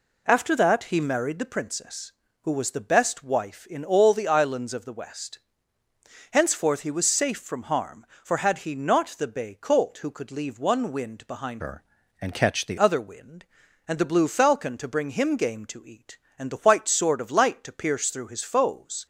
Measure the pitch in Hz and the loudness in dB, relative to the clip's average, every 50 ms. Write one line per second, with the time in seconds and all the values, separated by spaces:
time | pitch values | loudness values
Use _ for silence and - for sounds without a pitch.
0 | _ _ _ _ _ - 226 240 - - 320 247 196 165 208 233 - - 180 165 | _ _ _ _ _ 2 2 2 2 -2 2 4 4 4 4 2 0 -2 -2 -2
1 | 151 139 131 120 120 139 160 170 143 - - - 127 104 - - - - - - | 0 0 -2 -2 -2 -4 -4 -6 -8 -6 -6 -8 -6 -6 -10 -12 -10 -12 -14 -14
2 | - - _ _ _ _ _ _ _ 160 151 139 123 - - 135 107 _ 165 220 | -14 -16 _ _ _ _ _ _ _ -4 -2 -2 -4 -4 -6 -8 -2 _ 4 4
3 | 247 - - - - 131 131 120 104 101 - - - - 175 143 147 185 185 196 | 4 4 -4 -8 -4 0 0 0 0 -2 -14 -18 -16 -12 -10 -10 -2 2 6 8
4 | 214 220 208 214 208 160 156 156 151 139 131 123 123 117 127 117 - 131 113 110 | 8 8 6 4 2 2 4 4 4 2 0 -4 -6 -6 -8 -8 -8 -10 -12 -12
5 | - - - - - - - _ _ _ _ _ _ _ _ _ _ _ _ _ | -12 -12 -12 -14 -14 -14 -16 _ _ _ _ _ _ _ _ _ _ _ _ _
6 | _ _ - - - _ - 277 330 - - - - 156 143 139 - 151 143 170 | _ _ -20 -20 -20 _ 2 2 4 4 0 0 2 0 0 0 -4 -6 -4 -2
7 | 165 - - - 285 277 208 - - - 151 127 113 - 156 131 101 80 - - | 0 0 0 0 0 -2 -4 -8 -8 -10 -10 -10 -4 0 0 0 0 -4 -14 -20
8 | _ _ - - _ - 175 160 185 202 190 - - 165 143 135 139 160 226 320 | _ _ -20 -20 _ -4 -2 2 2 0 0 0 -6 -10 -8 -6 2 2 2 2
9 | - - - - 151 123 107 135 117 104 101 _ - - 285 277 - - _ - | 2 -2 -6 -6 -6 -6 -4 -8 -8 -8 -12 _ 0 2 2 2 2 0 _ -10
10 | - 147 - - 139 - 135 143 151 139 113 110 135 180 233 262 247 180 131 139 | -10 -10 -8 -10 -12 -10 -8 -8 -6 -8 -8 -2 0 0 0 0 -2 -4 -4 -6
11 | 123 110 113 104 - _ 127 117 135 127 120 113 87 67 69 73 _ _ _ _ | -6 -6 -12 -16 -14 _ -12 -10 -8 -10 -8 -8 -10 -10 -10 -14 _ _ _ _
12 | _ _ _ _ 101 95 - - 117 104 - - - - 95 85 202 208 170 135 | _ _ _ _ -8 -8 0 2 2 2 2 -2 -6 -6 0 2 2 2 2 0
13 | 110 95 95 - - 120 156 175 - _ _ _ _ _ _ _ _ - 165 151 | -4 -8 -16 -20 -20 -20 -20 -20 -20 _ _ _ _ _ _ _ _ -8 -2 -2
14 | 175 139 165 175 160 147 - - 262 285 285 - - 139 123 - - 127 131 151 | -2 2 4 2 2 2 2 4 4 4 4 2 -2 -8 -8 -8 -10 -4 -4 -4
15 | 147 143 123 202 269 311 302 240 143 120 110 110 107 - - 120 - 117 117 _ | -4 -4 -4 -2 0 0 0 0 -2 -4 -4 -8 -14 -16 -16 -18 -18 -18 -20 _
16 | _ - - _ _ _ _ - 135 131 131 123 - 220 214 202 - - - - | _ -20 -20 _ _ _ _ -10 -8 -8 -8 4 6 6 6 6 2 -2 0 0
17 | 175 165 147 123 120 107 135 196 254 247 - - - - - - - 160 143 123 | 2 0 0 0 -4 0 2 2 2 2 0 -6 -16 -16 -14 -6 -2 -2 -2 -2
18 | - - - 131 120 101 120 110 - - - 254 269 190 78 - - _ - - | -4 -6 -6 -8 -10 -10 -10 -10 -10 -2 0 0 0 0 -2 -8 -14 _ -14 -12
19 | - | -12